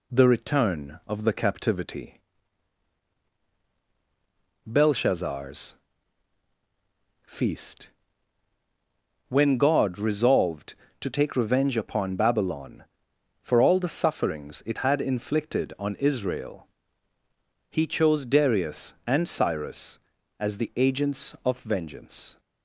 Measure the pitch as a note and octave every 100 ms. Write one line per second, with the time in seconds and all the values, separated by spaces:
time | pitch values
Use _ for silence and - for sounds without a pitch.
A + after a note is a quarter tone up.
0 | _ B2 B2+ A#2+ - C#3+ A2 D#2+ C#2+ D#2
1 | - G#2+ G#2+ - G#2+ - - F#2 F2 D2
2 | B1 _ _ _ _ _ _ _ _ _
3 | _ _ _ _ _ _ _ _ _ _
4 | _ _ _ _ _ _ A2 B2+ D3+ C#3
5 | A2 F2 E2+ C#2 C#2 - - - _ _
6 | _ _ _ _ _ _ _ _ _ _
7 | _ _ - - A2+ D#2+ - - - _
8 | _ _ _ _ _ _ _ _ _ _
9 | _ _ _ C3+ C#3+ B2+ C#3 D#3+ G2+ F#2
10 | G#2+ G2+ A#2+ C3 F#2 D#2 - - _ _
11 | C3+ C#3+ D3 C3 A2 B2+ C#3 A#2 - A2
12 | F#2+ F#2 A2 A#2 F#2+ D2 C2+ A1+ - _
13 | _ _ _ _ - A#2+ C3+ F#3 F3 -
14 | D#3+ - G#2+ D#2 D2 - - A2+ C3 C#3+
15 | C3 B2+ - D3+ - F#2 E2 - G2+ G2
16 | C#3 C3 G2 D2+ B1 C#2+ - _ _ _
17 | _ _ _ _ _ _ _ - D#3+ -
18 | D#3+ D3+ B2+ C#3+ C#3+ G#2+ D#2+ - - _
19 | - C#3 E3+ - F2 D#2+ D2 - - -
20 | _ _ _ _ G#2 G2+ A2+ - C3 C3+
21 | C#3+ C#3 - - B2+ B2 A2 G2+ D#2+ C#2
22 | A1 - - - _ _